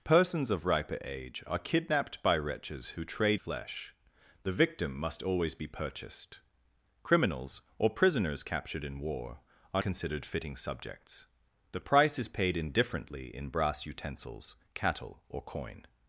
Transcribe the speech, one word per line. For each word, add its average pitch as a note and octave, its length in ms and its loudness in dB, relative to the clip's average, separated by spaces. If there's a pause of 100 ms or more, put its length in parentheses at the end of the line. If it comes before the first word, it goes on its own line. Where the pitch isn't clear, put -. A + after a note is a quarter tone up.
Persons D#3+ 460 6
of F2 160 2
riper D#2 400 4
age C2 400 -8
are F2 140 0
kidnapped D#3+ 640 0
by F2+ 120 6
wretches D2 540 -4
who E2 160 -6
trade G#2+ 340 2
flesh. - 640 -6 (480)
The F#2+ 80 0
victim F#2 440 0
must D#2+ 280 -4
always F2 320 2
be D2+ 100 -6
purchased. - 720 -8 (640)
Criminals, E2+ 580 2 (160)
or A2 140 4
prisoners G#2+ 540 2
captured D2 400 -4
in C#2 160 -6
war, B1 400 -6 (340)
are G2 80 2
considered D2+ 460 -2
fitting D#2 280 -4
subjects. - 680 -10 (460)
The F#2 100 -6
price D3 380 4
is A#2 100 -2
paid F#2 260 2
indifferently D2 800 -2
in C#2 140 -8
brass D2+ 380 0
utensils, C2 680 -10 (180)
cattle, A#1+ 520 -4
or C#2+ 140 -6
coin. G#1+ 460 -10 (220)